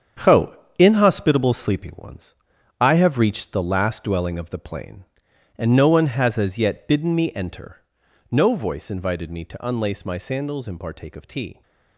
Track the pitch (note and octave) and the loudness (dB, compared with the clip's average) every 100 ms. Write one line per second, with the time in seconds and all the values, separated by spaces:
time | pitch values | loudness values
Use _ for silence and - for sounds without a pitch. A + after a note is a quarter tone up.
0 | _ - - B2+ - - _ - F#3 G#3+ | _ 0 4 4 4 -12 _ 4 6 6
1 | G3+ - - C#3+ B2+ A#2+ - F#2+ - - | 4 4 0 2 2 0 -2 -2 -4 -16
2 | - - - _ _ _ _ _ B2+ E3 | -18 -18 -20 _ _ _ _ _ 4 4
3 | F3+ C3 A2 - - G2+ F2 F#2+ G#2+ - | 4 4 0 0 -6 -4 -2 0 0 -2
4 | G#2+ F#2 F2+ E2+ E2 F2+ - D2+ - A1 | -2 -2 -2 -6 -8 -12 -10 -12 -12 -18
5 | - _ _ _ _ - A#2 B2+ D3 E3 | -20 _ _ _ _ -4 2 4 6 4
6 | D#3+ A#2+ B2 A2 G2 G2+ G#2 F#2+ - D3 | 2 0 -2 0 -2 0 -2 -2 -2 -2
7 | E3 E3 E3 - F#2 - - - _ _ | 0 -2 -2 -4 -8 -10 -18 -20 _ _
8 | _ _ _ A#2+ G3+ A3 G2+ C#2+ - F#2+ | _ _ _ 0 2 0 -4 -6 -8 -6
9 | F2+ F2 E2 E2 E2 - B2 A#2+ G#2+ G2 | -4 -4 -6 -10 -10 -10 -6 -4 -4 -4
10 | - F2+ - C3 C#3+ C#3+ A2+ F2 E2+ D2+ | -8 -8 -6 -6 -6 -8 -10 -10 -10 -12
11 | D#2 D2 - C#3+ G#2+ - _ _ _ | -14 -16 -12 -10 -10 -14 _ _ _